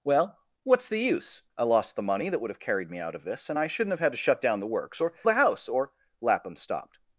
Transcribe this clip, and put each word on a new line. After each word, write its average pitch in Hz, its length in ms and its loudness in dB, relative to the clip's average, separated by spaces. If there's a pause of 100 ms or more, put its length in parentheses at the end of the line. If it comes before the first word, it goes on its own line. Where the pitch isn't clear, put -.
Well, 147 360 2 (240)
what's 247 240 4
the 220 120 -2
use? - 440 -2 (140)
I 120 60 0
lost 113 320 4
the 110 60 -2
money 98 280 -2
that 175 100 -2
would 107 120 -4
have - 80 -12
carried 95 320 -4
me 87 80 -8
out 82 160 -6
of 73 80 -12
this, 98 260 -6
and 151 100 -2
I 156 100 0
shouldn't 196 260 -2
have 165 80 -4
had 151 120 2
to 120 60 -6
shut 135 220 2
down 107 200 0
the 101 60 -4
Works, 101 340 -4
or 165 120 0 (120)
the 226 80 4
house, 220 340 2
or" 127 260 -2 (280)
Lapham 95 340 0
stopped. - 440 -8 (180)